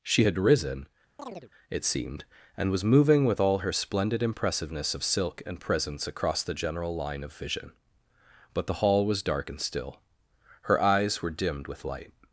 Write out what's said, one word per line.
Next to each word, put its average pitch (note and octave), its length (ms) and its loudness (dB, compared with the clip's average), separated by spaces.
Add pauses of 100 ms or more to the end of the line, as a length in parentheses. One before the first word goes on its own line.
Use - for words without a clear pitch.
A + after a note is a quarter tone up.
She - 220 4
had F#2 160 4
risen, D#2 480 2 (840)
it - 140 -4
seemed, - 400 -4 (320)
and F#2+ 140 0
was F#2+ 140 0
moving C#3+ 400 6
with A2 160 0
all G2 200 4
her F2+ 120 -2
splendid G#2+ 500 -2
impressiveness F2+ 720 -2
of D2 100 -6
silk - 420 -2
and F2 140 -8
presence D#2 460 -2
across - 360 -2
the E2+ 120 -6
general E2+ 400 -4
line D2 300 -6
of D2 80 -12
vision. - 400 -8 (840)
But F2+ 120 0
the F2 140 -2
hall G2+ 260 4
was G#2 180 -2
dark C#2+ 260 -2
and C#2+ 100 -10
still; - 440 -6 (640)
her - 140 4
eyes G2+ 440 2
were F2 80 -2
dimmed D#2 360 -4
with - 200 -10
light. C2+ 260 -8 (200)